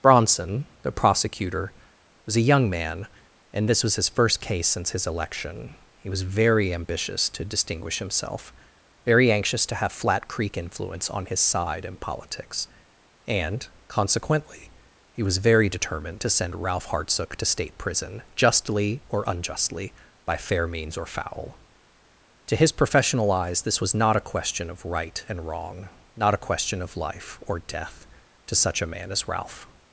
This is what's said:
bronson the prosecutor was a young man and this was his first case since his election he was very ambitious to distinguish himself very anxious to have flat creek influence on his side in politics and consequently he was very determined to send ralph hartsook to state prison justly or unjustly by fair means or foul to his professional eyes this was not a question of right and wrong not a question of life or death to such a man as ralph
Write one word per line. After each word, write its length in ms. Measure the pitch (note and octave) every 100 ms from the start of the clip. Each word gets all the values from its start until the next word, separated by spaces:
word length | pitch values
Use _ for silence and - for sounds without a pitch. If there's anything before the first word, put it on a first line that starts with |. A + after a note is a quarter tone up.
bronson 640 | C3+ B2+ A2 - F2 G#2+ C#3+ -
the 100 | -
prosecutor 800 | - G#2 F#2+ G#2+ - F#2 E2+ F#2+ - - _ _ _
was 100 | -
a 120 | A2 A#2
young 220 | C#3 A#2
man 360 | E2+ D#2+ E2 - - - _ _
and 160 | G2+ G#2+
this 140 | A2+
was 140 | A2+ -
his 120 | -
first 320 | - A#2 -
case 260 | - F#2+ -
since 240 | - F2
his 140 | F#2
election 720 | - E2 D#2 - D2+ E2+ - - - _
he 100 | F#2+
was 140 | F#2
very 500 | F#2 F#2+ A2+ A2 F#2+
ambitious 560 | F2 E2+ E2 - F#2+ -
to 160 | -
distinguish 540 | G2+ - - D#2+ - -
himself 520 | G2+ - - - - - - _ _ _
very 260 | - A#2 B2+
anxious 360 | G#2 G2 A#2 -
to 80 |
have 160 | G#2+ G2+
flat 360 | - A2+ F#2+ -
creek 300 | - G#2 -
influence 520 | E2+ - F#2+ F#2 -
on 180 | G2+
his 160 | F#2 F#2
side 440 | - F2+ E2+ E2
in 120 | F#2 F#2+
politics 720 | - - - - - - - - _ _ _ _ -
and 400 | G#2 D#2+ G#2+ - - -
consequently 840 | - G2+ - - D3+ - - - - - _ _
he 120 | -
was 140 | G2 F#2
very 280 | A2+ A2+ G#2
determined 540 | - - D#2+ D#2+ G2
to 80 | A2+
send 340 | - F2 F2
ralph 240 | F#2 F2+ -
hartsook 480 | D#2+ - - E2+
to 100 | -
state 320 | - - - -
prison 460 | F#2+ E2+ - G2+ - -
justly 640 | B2 - - G#2 G#2 B2 -
or 160 | G#2 G2+
unjustly 680 | F2 - - - E2+ G2 - - _
by 120 | - E2+
fair 280 | - F2+
means 320 | E2+ E2+ D#2 -
or 100 | F2+
foul 500 | - - - D#2+ - - _ _ _ _ _ _ _ -
to 80 |
his 160 | A#2 D#3+
professional 640 | - C3+ C#3 - C3 G#2
eyes 300 | F#2 F2 F2+
this 180 | A2+ -
was 120 | G2+
not 240 | G#2+ A2 G#2+
a 40 |
question 480 | - F2 - - E2+
of 160 | F2
right 360 | E2+ E2+ E2+ - -
and 180 | F#2
wrong 440 | E2 D#2+ E2+ F#2 G2 - -
not 180 | - G#2
a 120 | G2+
question 360 | - F#2+ - F#2+
of 160 | F2+ F2
life 400 | D2+ F#2 - -
or 180 | - F2
death 480 | - D#2 D#2+ - - - _ _ -
to 80 |
such 260 | - F#2 -
a 60 | E2
man 240 | F2 F#2
as 160 | G2 -
ralph 400 | F2+ - - - - _